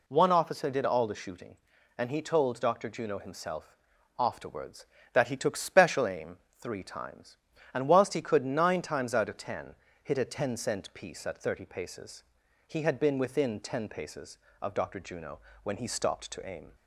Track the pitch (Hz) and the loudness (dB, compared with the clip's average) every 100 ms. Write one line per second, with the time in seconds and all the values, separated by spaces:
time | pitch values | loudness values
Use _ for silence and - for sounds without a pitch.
0 | _ 139 185 175 156 151 151 135 123 120 | _ 6 8 6 4 -2 -2 0 2 2
1 | 110 98 - 90 101 - _ _ _ - | 2 -4 -8 -12 -16 -20 _ _ _ -6
2 | 120 151 - 165 131 117 120 117 120 117 | -4 -4 2 2 2 2 0 0 -6 -6
3 | 113 98 98 85 95 78 - _ _ _ | -6 -6 -8 -10 -6 -8 -8 _ _ _
4 | _ - 120 - - 76 67 - - _ | _ 0 0 0 -12 -10 -10 -14 -20 _
5 | - 127 117 135 147 - - - 170 - | 2 2 4 0 -2 -2 6 8 8 4
6 | 110 90 80 90 _ _ 123 101 92 - | -2 -4 -10 -16 _ _ -8 -6 -6 -10
7 | 64 - - - _ _ - 127 135 180 | -10 -12 -20 -20 _ _ -8 -4 6 6
8 | 202 170 - 151 127 143 175 185 - 143 | 6 -2 2 2 4 2 2 2 -2 -2
9 | 123 117 104 95 - 92 69 - _ _ | 0 0 0 -6 -10 -10 -10 -18 _ _
10 | - 139 117 - 139 113 - 101 - - | -4 -2 -2 -2 -2 -2 -4 -4 -6 -14
11 | 92 71 - - - 98 95 - 90 - | -14 -8 -8 -4 -4 -4 -8 -10 -10 -12
12 | 98 - _ _ _ _ _ 165 156 127 | -16 -18 _ _ _ _ _ -2 0 2
13 | 147 135 127 151 131 104 - 131 107 - | 2 2 0 0 0 -2 -6 -6 -6 -8
14 | 76 - 80 - _ _ 101 98 90 98 | -10 -12 -16 -20 _ _ -4 -2 -4 -6
15 | - 87 76 73 - - 101 101 120 - | -10 -12 -12 -14 -18 -10 -6 -6 -6 0
16 | - - - - 95 85 78 _ | 0 -2 -8 -12 -10 -12 -14 _